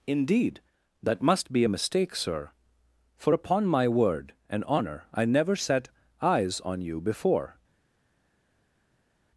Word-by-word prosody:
"Indeed! 145 - +1 0.4
that - - 0
must 180 -8 +2
be 120 -2 +4
a 115 - +4
mistake, 175 - 0
sir, 70 - -4 0.7
for 150 - +3
upon 180 +5 +2
my 130 -8 +3
word 95 - +1 0.2
and - - -3
honor - - -2
I 110 - +1
never 150 +12 +3
set 135 -8 0 0.3
eyes 95 -1 +2
on 90 0 -6
you 80 -2 -6
before." 110 +5 -1
130 Hz, 130 wpm, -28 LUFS, -, 0.7 s, be